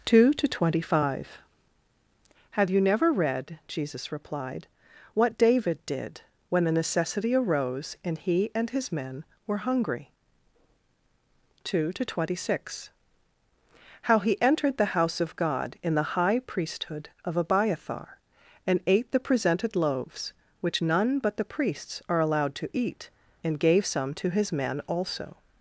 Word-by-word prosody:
Two 235 +4 +8
to 295 0 +1
twenty 165 - +2
five 140 -2 -3 1.1
"Have 200 -3 +2
you 195 +1 +4
never 215 +13 +5
read," 145 - -1
Jesus 145 -4 -6
replied, 145 -3 -7 0.5
"what 225 0 +3
David 230 - +4
did 140 -2 -6 0.3
when 180 -1 +3
the 165 - +2
necessity 170 +7 +1
arose 145 - 0
and 165 -2 -3
he 185 +5 +1
and 230 +1 0
his 260 -5 -3
men 135 -1 -6 0.2
were 210 +3 -3
hungry: 255 -2 -1 1.5
two 165 -4 0
to 255 - -3
twenty 180 -3 -2
six - - -10 1.1
how 225 -2 +6
he 210 0 0
entered 275 +2 +4
the 210 -1 +2
house 165 -1 +1
of 170 -1 -2
God 155 -6 -2
in 165 -2 0
the 150 +1 0
High 195 +7 +3
priesthood 160 -8 -6 0.2
of 175 -2 -4
Abiathar, 190 +1 0 0.5
and 185 -1 +3
ate 210 +6 +3
the 260 - +3
Presented 220 -5 +1
Loaves 150 -7 -1 0.3
which 175 0 0
none 205 +12 +2
but 210 -5 -1
the 215 - -1
priests 210 - -4
are 170 -2 +2
allowed 150 -3 +1
to - - -5
eat 245 -3 -4 0.3
and 160 -2 -2
gave 170 +6 +5
some 135 -2 -1
to 185 - -3
his 200 +1 0
men 140 -1 -2
also?" 180 +5 -4
175 Hz, 145 wpm, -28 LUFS, 155-220 Hz, 1.5 s, Two